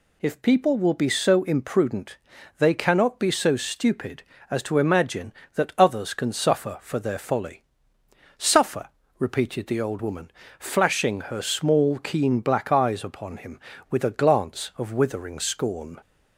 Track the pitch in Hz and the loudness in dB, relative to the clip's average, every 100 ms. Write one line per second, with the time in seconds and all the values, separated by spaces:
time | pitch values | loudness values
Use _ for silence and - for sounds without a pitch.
0 | _ _ 151 - - 262 302 262 180 156 | _ _ -6 -2 2 2 2 2 0 2
1 | 139 - - 190 185 147 - 196 135 104 | 0 0 4 4 4 -2 0 2 2 -2
2 | - - _ - - _ 151 160 - 180 | -8 -20 _ -20 -20 _ 2 2 2 2
3 | 240 - 196 - 170 143 - - 233 - | 2 0 -2 2 0 0 -4 -2 0 0
4 | - - _ - - 139 - 151 151 180 | -8 -16 _ -20 -8 -6 0 2 4 4
5 | 143 92 87 - - - 151 - 185 113 | 2 -4 -10 -16 -8 -4 -4 6 6 4
6 | 95 - 123 107 - - 107 90 - 120 | -8 -4 -4 0 0 0 -4 -12 -8 -6
7 | 107 98 - 123 85 - _ _ _ _ | -4 -6 -4 -4 -4 -14 _ _ _ _
8 | _ _ _ _ - 311 - - - _ | _ _ _ _ 2 4 2 -4 -12 _
9 | _ _ 127 139 120 - 104 113 110 104 | _ _ -2 -2 -2 -6 -6 -4 -4 -4
10 | 110 92 85 _ - - - - 185 - | -6 -6 -12 _ -20 -16 -2 2 2 2
11 | 127 101 - 110 - - 156 151 143 143 | -2 -4 -8 -8 -6 -2 2 4 2 0
12 | - 160 139 123 120 127 - 143 127 104 | -4 0 2 2 2 -2 2 0 2 -2
13 | 101 - 98 82 95 - - - _ 131 | -10 -12 -14 -12 -16 -18 -20 -20 _ -2
14 | 120 104 143 135 85 - - - 110 113 | -2 2 4 4 2 -10 -12 -8 -6 0
15 | 139 101 90 85 - - 120 87 78 85 | 0 -2 -10 -8 -8 -4 -4 -6 -12 -16
16 | _ _ _ | _ _ _